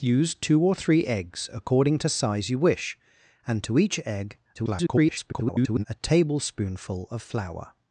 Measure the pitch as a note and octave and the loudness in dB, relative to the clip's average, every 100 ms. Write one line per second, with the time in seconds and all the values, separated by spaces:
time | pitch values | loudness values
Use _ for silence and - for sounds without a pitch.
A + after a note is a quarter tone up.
0 | B2 B2 E3 - - D#3 F3+ F#3 - D#3+ | 4 2 2 -2 2 4 4 2 2 2
1 | B2+ A2 F2 - - A2 - B2+ C#3 D3+ | 4 -2 -4 -10 -10 -10 2 4 4 2
2 | D#3+ - A#2 G#2 G#2 B2+ E3 - - - | 0 0 0 -2 -2 2 2 0 -6 -12
3 | _ _ _ _ - A2+ - A#2+ G#3 - | _ _ _ _ -4 -4 2 2 2 -2
4 | C3 G2+ G2+ - _ - A2+ G#2 E3+ C#3+ | -6 -6 -8 -12 _ -6 -4 -2 2 4
5 | D#3 - - - A#2 A2 B2+ G#2+ G#2 A2 | 2 0 -10 -4 -2 0 0 0 -4 -8
6 | - E3+ D#3 D3 - - G2 F#2 - F#2 | 0 2 2 -2 -4 -4 -6 -6 -8 -8
7 | F#2 A#2 - A#2 F#2 E2 E2 _ _ | -8 -10 -6 -6 -6 -10 -14 _ _